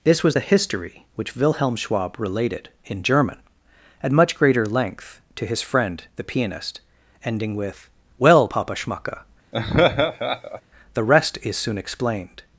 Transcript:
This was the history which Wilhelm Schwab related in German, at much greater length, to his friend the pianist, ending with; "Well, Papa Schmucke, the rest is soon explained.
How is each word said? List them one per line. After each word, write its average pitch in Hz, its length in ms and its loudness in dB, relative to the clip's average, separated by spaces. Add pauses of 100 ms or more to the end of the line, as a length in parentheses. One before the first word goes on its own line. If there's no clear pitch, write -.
This 160 200 4
was 160 120 2
the 139 80 0
history 107 640 -2 (120)
which 107 180 -8
Wilhelm 135 400 0
Schwab 95 440 -4
related 107 500 -4 (160)
in 98 180 -8
German, 131 340 2 (640)
at 135 120 -2
much 165 240 4
greater 123 280 4
length, 107 560 -6 (140)
to - 100 -6
his 113 160 -4
friend 101 440 -2 (100)
the - 80 -10
pianist, 98 560 -6 (460)
ending 107 320 -4
with; 101 320 -8 (300)
"Well, 139 280 8
Papa 101 300 -2
Schmucke, - 460 -8 (1700)
the 113 100 0
rest 139 380 4
is 107 160 -6
soon 104 220 -4
explained. 101 640 -6 (160)